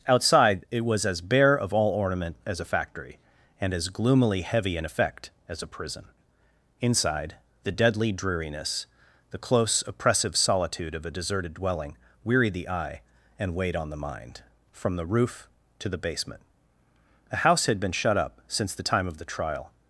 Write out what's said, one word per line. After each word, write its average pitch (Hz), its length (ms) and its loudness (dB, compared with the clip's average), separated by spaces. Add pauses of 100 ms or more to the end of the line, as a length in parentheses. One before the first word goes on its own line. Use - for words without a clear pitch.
Outside, 123 640 6
it 117 140 -2
was 110 200 2
as 90 160 -2
bare 135 340 6
of 98 180 -4
all 107 180 2
ornament 90 440 -2 (100)
as 90 140 -6
a 87 60 -6
factory, 73 540 -6 (420)
and 95 140 0
as 87 160 -2
gloomily 110 520 4
heavy 95 360 0
in 82 80 -4
effect - 480 -2 (180)
as 85 140 -8
a - 40 -10
prison. - 380 -12 (760)
Inside, 80 540 0 (280)
the 98 80 -2
deadly 110 420 2
dreariness, 82 760 -4 (460)
the - 60 -12
close, - 500 2
oppressive 107 480 0
solitude 87 580 0
of 80 120 -8
a 82 60 -6
deserted 85 420 -4
dwelling 85 440 -4 (260)
wearied 113 300 2
the 90 140 -6
eye 78 340 -6 (380)
and 92 160 -2
weighed 90 200 0
on 78 140 -2
the 76 60 -8
mind, 62 460 -10 (300)
from 90 240 -4
the 82 100 -4
roof 117 420 0 (320)
to 104 100 -4
the 90 80 -2
basement. - 440 -6 (880)
A 107 60 -4
house 165 280 4
had 107 140 0
been 95 120 -2
shut 104 260 2
up 71 300 -4
since - 280 -4
the 95 80 -10
time 95 240 2
of 80 100 -8
the 82 80 -12
Trial. 76 460 -6 (180)